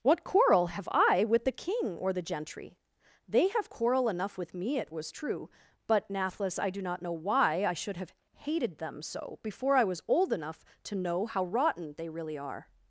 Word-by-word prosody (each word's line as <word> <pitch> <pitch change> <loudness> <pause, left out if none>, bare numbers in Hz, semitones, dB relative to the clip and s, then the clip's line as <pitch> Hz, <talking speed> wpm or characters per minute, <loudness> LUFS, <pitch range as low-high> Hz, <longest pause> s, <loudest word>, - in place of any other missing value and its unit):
"What 300 +8 +5
quarrel 370 - +6
have 200 +2 -7
I 195 - +6
with 230 +1 +3
the 265 - +3
King 345 - -3
or 190 - 0
the 180 -1 -3
gentry? 155 -1 -7 0.5
They 375 - +4
have 440 0 -1
quarrel 245 +1 +2
enough 195 0 -3
with 180 -1 -7
me 235 +11 -1
it 210 - -6
was 160 -1 -6
true, 300 - -5 0.4
but, 215 -4 +2
nathless, 190 -1 -2
I 195 - 0
do 200 +1 -7
not 180 -1 -4
know 175 - -4
why 170 +1 +2
I 180 - +2
should 190 +3 -5
have 185 -1 -8 0.2
hated 285 - -3
them 155 -2 -7
so - - -7
before 255 +6 0
I 255 - +7
was 180 -6 -2
old 370 +3 +4
enough 160 -2 -6 0.2
to 205 - -5
know 185 +2 -1
how 195 -4 -1
rotten 185 - 0
they 165 0 -6
really 160 -1 -6
are. 140 0 -8
190 Hz, 205 wpm, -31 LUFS, 170-235 Hz, 0.5 s, I